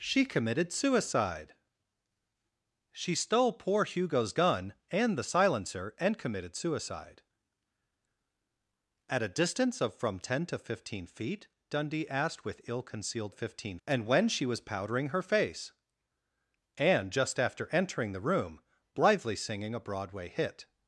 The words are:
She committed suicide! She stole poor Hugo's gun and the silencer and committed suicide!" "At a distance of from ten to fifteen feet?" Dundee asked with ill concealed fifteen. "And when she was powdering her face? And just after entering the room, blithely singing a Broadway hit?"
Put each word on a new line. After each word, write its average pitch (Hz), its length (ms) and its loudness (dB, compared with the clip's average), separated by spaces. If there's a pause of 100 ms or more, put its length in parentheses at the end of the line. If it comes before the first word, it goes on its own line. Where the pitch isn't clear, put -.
She 269 220 4
committed 139 480 0
suicide! 110 800 2 (1400)
She - 220 -4
stole 240 400 2
poor 202 300 0
Hugo's 147 500 0
gun 107 420 2 (160)
and 208 280 2
the 113 120 -4
silencer 110 720 2
and 202 180 2
committed 95 380 -4
suicide!" 95 680 -6 (1900)
"At 127 120 0
a 101 140 -4
distance 233 460 0
of 117 120 0
from 101 240 -2
ten 135 280 -2
to 135 120 -6
fifteen 110 480 -8
feet?" 156 440 -8 (180)
Dundee 151 400 -2
asked 143 380 -2
with - 240 -8
ill 123 120 -4
concealed 107 540 -6
fifteen. 101 560 -8
"And 123 200 0
when 165 220 6
she 143 180 0
was 120 220 -4
powdering 110 400 -2
her 180 140 -2
face? 170 500 -2 (1040)
And 135 340 4
just 131 260 0
after 120 300 0
entering 151 440 0
the 95 140 -4
room, 107 360 -2 (320)
blithely 160 400 4
singing 107 400 -6
a 113 60 -4
Broadway 95 480 -6
hit?" - 360 -4 (220)